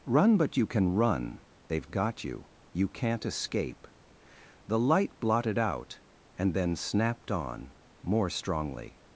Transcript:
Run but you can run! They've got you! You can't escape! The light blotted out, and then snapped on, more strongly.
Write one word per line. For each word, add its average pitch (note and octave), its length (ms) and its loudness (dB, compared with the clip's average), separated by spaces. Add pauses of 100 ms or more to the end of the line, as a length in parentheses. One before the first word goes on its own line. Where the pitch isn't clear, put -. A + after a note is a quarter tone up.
Run F3 320 6
but D#3+ 200 2
you A#2 80 4
can F#2+ 280 2
run! F2 480 0 (260)
They've D#2 220 -4
got G#2+ 340 -2
you! B1 240 -8 (260)
You F#2 160 0
can't A#2 360 -4
escape! - 640 -6 (800)
The A2 120 0
light D#3 400 2
blotted A2+ 400 0
out, D#2+ 400 -4 (380)
and F#2 160 0
then F2 220 2
snapped A2+ 560 -2
on, C2 440 -6 (260)
more G2 280 2
strongly. D2 720 -4 (140)